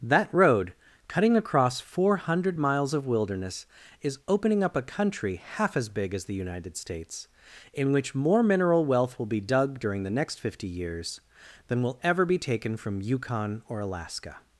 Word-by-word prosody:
That 205 - +4
road, 120 - +6 0.3
cutting 225 +2 +4
across 130 - +3
four 195 +9 +2
hundred 175 +1 -1
miles 140 0 +1
of 145 -3 -1
wilderness, 100 -6 -2 0.3
is 140 -2 -4
opening 205 0 +3
up 180 - 0
a 135 - 0
country 125 - -3
half 210 -5 0
as 120 -6 -1
big 100 -2 -4
as 95 -2 -4
the 100 - -7
United 90 -2 -7
States, 80 -2 -9 0.5
in 140 -1 +1
which 140 0 +1
more 160 - +4
mineral 180 -6 +5
wealth 125 -1 +2
will 120 - -4
be 110 0 -2
dug 130 +5 +1
during 100 -4 -3
the 95 - -5
next 145 +8 -2
fifty 110 -3 -6
years 85 -2 -7 0.5
than 125 0 -1
will 125 +1 -2
ever 175 +2 +4
be 180 +1 +3
taken 115 - -3
from 105 -3 -6
Yukon 115 -2 -3
or 115 -3 -5
Alaska. 90 -5 -8
125 Hz, 175 wpm, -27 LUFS, 100-165 Hz, 0.5 s, road